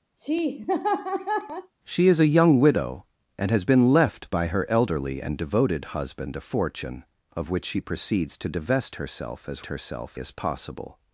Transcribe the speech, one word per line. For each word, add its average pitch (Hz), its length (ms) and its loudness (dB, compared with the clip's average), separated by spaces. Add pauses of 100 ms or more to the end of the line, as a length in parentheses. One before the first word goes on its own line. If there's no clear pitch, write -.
(1800)
She 180 240 4
is 170 100 6
a 160 80 6
young 160 320 6
widow, 85 460 2 (320)
and 101 140 0
has 101 140 2
been 127 280 6
left 151 380 2
by 85 160 0
her 90 240 -2
elderly 76 500 0
and 76 160 -4
devoted 87 500 0
husband 69 500 -6
a 67 40 -6
fortune, 73 640 -4 (320)
of 80 140 -6
which 90 140 -2
she - 160 -4
proceeds 85 580 -4
to - 100 -6
divest 85 460 -2
herself 64 540 -10
as 69 180 -10
herself 65 540 -8
as 65 120 -8
possible. - 680 -8 (140)